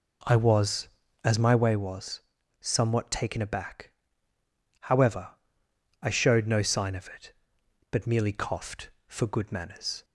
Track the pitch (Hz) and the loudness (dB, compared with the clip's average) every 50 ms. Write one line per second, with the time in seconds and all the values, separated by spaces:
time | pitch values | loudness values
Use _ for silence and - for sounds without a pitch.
0 | _ _ _ _ - - 123 113 113 117 110 107 104 101 - - - - _ _ | _ _ _ _ 0 2 2 4 6 4 4 4 2 0 -2 -6 -8 -12 _ _
1 | _ _ _ _ - 117 107 107 117 117 123 117 120 113 107 104 101 95 95 98 | _ _ _ _ 0 0 2 4 4 4 6 6 4 2 2 0 -2 -6 -8 -10
2 | - - - - _ _ _ _ _ _ _ _ - - - - 117 113 113 117 | -12 -12 -14 -16 _ _ _ _ _ _ _ _ -6 -4 0 0 2 2 2 0
3 | - _ - - 127 113 - 113 104 101 - 98 - - - - - _ _ _ | -2 _ -4 -4 -4 -4 -2 -4 -4 -4 -4 -6 -6 -10 -16 -18 -20 _ _ _
4 | _ _ _ _ _ _ _ _ _ _ _ _ _ _ _ _ - - 131 131 | _ _ _ _ _ _ _ _ _ _ _ _ _ _ _ _ -2 0 4 4
5 | 135 117 - 92 87 - _ _ _ _ _ _ _ _ _ _ _ _ _ _ | 4 4 2 -2 -12 -14 _ _ _ _ _ _ _ _ _ _ _ _ _ _
6 | - - - - - 139 117 113 107 107 110 107 104 - - 107 98 98 95 92 | -6 -4 -2 2 4 4 4 4 2 2 0 0 0 0 -2 -2 -2 -4 -6 -10
7 | - - - - - - _ _ _ _ _ _ _ _ _ _ _ _ - 113 | -12 -14 -20 -20 -20 -20 _ _ _ _ _ _ _ _ _ _ _ _ -4 -4
8 | - 117 117 113 107 104 101 - - - - 82 - - - - - - _ _ | -2 0 0 0 0 0 -2 -4 -6 -6 -6 -8 -8 -12 -14 -16 -16 -20 _ _
9 | _ _ - - 123 101 - 113 98 - 107 90 87 92 - - - - - - | _ _ -4 -4 -4 -2 0 -4 -4 -2 -6 -8 -8 -10 -14 -10 -10 -10 -10 -10
10 | _ _ | _ _